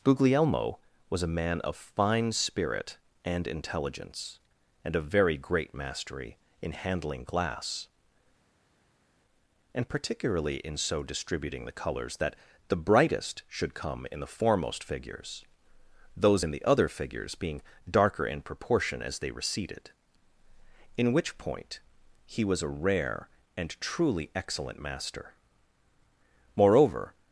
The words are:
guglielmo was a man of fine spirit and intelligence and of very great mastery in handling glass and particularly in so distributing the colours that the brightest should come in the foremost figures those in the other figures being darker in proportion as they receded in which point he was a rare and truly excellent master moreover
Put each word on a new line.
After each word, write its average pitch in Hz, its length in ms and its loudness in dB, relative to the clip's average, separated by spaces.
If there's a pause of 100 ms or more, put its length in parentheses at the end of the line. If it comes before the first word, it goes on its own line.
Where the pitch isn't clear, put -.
guglielmo 131 760 4 (320)
was 90 100 0
a 82 140 0
man 82 260 0
of - 140 -4
fine 113 560 2
spirit - 680 -2 (260)
and 87 220 -2
intelligence 71 920 -6 (440)
and 82 120 -4
of 80 100 0
very 87 320 4
great 80 380 -2
mastery 67 640 -10 (200)
in 85 120 -6
handling 80 520 -4
glass - 640 -4 (1800)
and 127 160 -4
particularly 87 680 -2
in 76 200 -8
so 73 280 -4
distributing 69 600 -6
the 62 120 -12
colours 62 380 -6
that 76 180 -2 (360)
the 98 60 4
brightest 95 720 4
should - 280 -6
come 64 340 -6
in 73 100 -8
the - 60 -6
foremost 95 560 2
figures 58 640 -10 (680)
those 98 280 6
in 80 100 -2
the 71 120 -6
other 117 240 6
figures 62 460 -8
being 78 260 -6 (300)
darker 98 360 4
in 73 140 -4
proportion - 640 -2
as 60 160 -8
they 67 140 -4
receded - 580 -8 (1080)
in 120 160 4
which 156 240 0
point - 460 -8 (420)
he - 220 0
was 90 160 2
a 78 60 -2
rare 73 600 0 (300)
and 82 220 -6
truly 104 540 -2
excellent - 460 -6
master - 540 -10 (1200)
moreover 101 580 8 (180)